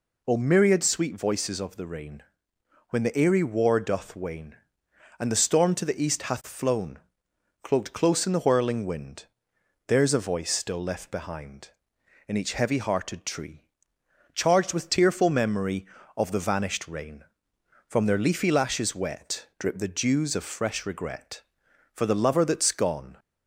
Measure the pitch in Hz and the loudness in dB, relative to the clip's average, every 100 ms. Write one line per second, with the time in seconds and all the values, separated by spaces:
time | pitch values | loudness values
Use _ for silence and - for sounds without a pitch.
0 | _ _ - 117 127 185 202 185 - - | _ _ -2 0 4 6 6 4 2 0
1 | 170 101 104 104 - 92 95 - 87 82 | -4 -2 -2 -2 -4 -6 -8 -8 -10 -10
2 | 76 73 _ _ _ _ _ _ _ 120 | -10 -14 _ _ _ _ _ _ _ 0
3 | 113 143 160 190 143 110 117 113 104 98 | 0 2 4 4 2 2 4 4 2 -2
4 | - 95 90 80 78 - _ _ _ _ | -4 -10 -8 -8 -14 -20 _ _ _ _
5 | - _ 120 110 - 160 175 180 160 - | -20 _ -2 0 4 4 4 2 -2 -2
6 | 151 - - 123 - - 131 120 85 65 | -2 -2 -4 -6 -8 -4 -2 -2 -4 -12
7 | _ _ _ _ _ _ - 135 107 - | _ _ _ _ _ _ 0 0 0 0
8 | 170 170 190 180 143 127 120 120 95 82 | 2 2 0 0 4 4 2 -2 -4 -6
9 | 69 67 - _ _ _ _ _ - 123 | -8 -16 -20 _ _ _ _ _ 2 4
10 | 139 135 98 85 82 - - 87 90 90 | 4 2 0 -4 -2 -4 -4 -4 -4 -6
11 | - 87 82 80 71 69 - _ _ _ | -8 -10 -8 -10 -12 -18 -20 _ _ _
12 | _ _ - 104 95 - 120 135 110 92 | _ _ -4 -4 -2 -2 0 0 0 -2
13 | - 90 - - 78 78 _ _ _ _ | -2 -10 -10 -10 -12 -14 _ _ _ _
14 | _ _ _ - 165 185 180 170 - - | _ _ _ 0 4 4 4 -6 -2 4
15 | 185 - 175 135 110 104 95 95 - - | 4 4 2 4 2 0 0 -2 -6 -20
16 | - - 98 98 90 98 98 - - 80 | -12 -4 -2 0 0 0 0 -4 -6 -10
17 | 76 73 - _ _ _ _ _ _ 120 | -10 -14 -20 _ _ _ _ _ _ 0
18 | 107 101 123 170 190 147 127 - 110 92 | 2 2 2 2 2 2 2 -2 -4 -4
19 | 90 - _ - - _ - 95 98 90 | -6 -6 _ -10 -10 _ -4 -2 -6 -2
20 | 123 139 151 95 - - 110 - 101 90 | 2 2 0 -4 -6 -4 -4 -4 -8 -6
21 | 80 64 _ - _ _ _ _ _ - | -8 -8 _ -18 _ _ _ _ _ -4
22 | 110 104 123 160 160 - - - 95 76 | 0 4 4 4 2 2 0 0 -2 -2
23 | 65 - _ _ | -10 -20 _ _